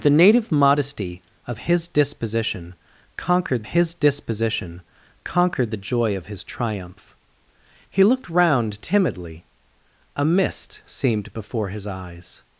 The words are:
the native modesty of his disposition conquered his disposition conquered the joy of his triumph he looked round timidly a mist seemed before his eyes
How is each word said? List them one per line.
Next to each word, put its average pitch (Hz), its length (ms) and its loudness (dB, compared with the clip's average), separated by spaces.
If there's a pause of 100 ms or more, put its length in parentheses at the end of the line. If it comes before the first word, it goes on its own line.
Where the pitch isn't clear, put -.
the 147 80 4
native 190 420 6
modesty 139 680 0 (240)
of - 140 -6
his 170 280 0
disposition 110 840 -2 (440)
conquered 175 480 0
his 170 280 0
disposition 110 880 -2 (440)
conquered 175 460 0
the 110 60 -2
joy 110 400 0
of 90 120 -6
his 95 140 -8
triumph 101 760 -6 (720)
he 190 120 2
looked 240 280 2
round 143 520 2
timidly 90 680 -2 (680)
a 143 80 0
mist 165 600 0
seemed 107 480 -2
before 107 360 -4
his 101 180 -6
eyes 90 560 -10 (160)